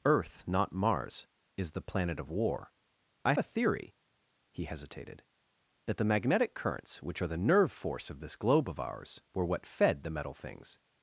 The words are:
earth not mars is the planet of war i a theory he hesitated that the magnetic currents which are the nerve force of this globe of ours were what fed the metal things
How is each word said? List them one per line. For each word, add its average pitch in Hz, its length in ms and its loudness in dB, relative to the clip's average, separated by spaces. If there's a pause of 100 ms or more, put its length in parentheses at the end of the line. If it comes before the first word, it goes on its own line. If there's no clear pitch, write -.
earth 135 440 2
not 92 260 2
mars 92 540 0 (300)
is 87 160 -4
the 92 80 -4
planet 87 380 -2
of 69 100 -8
war 87 420 -2 (520)
i 135 140 4
a - 60 0
theory - 500 -2 (580)
he 87 120 -6
hesitated 71 600 -10 (640)
that 101 120 0
the 110 80 2
magnetic 117 480 4
currents - 500 -4
which 87 180 -4
are 87 60 0
the 80 80 -2
nerve 151 360 6
force - 380 -6
of 73 120 -10
this 80 160 -8
globe 131 320 4
of 71 100 -6
ours 53 420 -8 (120)
were 92 100 0
what 87 220 -2
fed 92 380 2
the 80 60 -4
metal 73 240 -4
things - 460 -14 (240)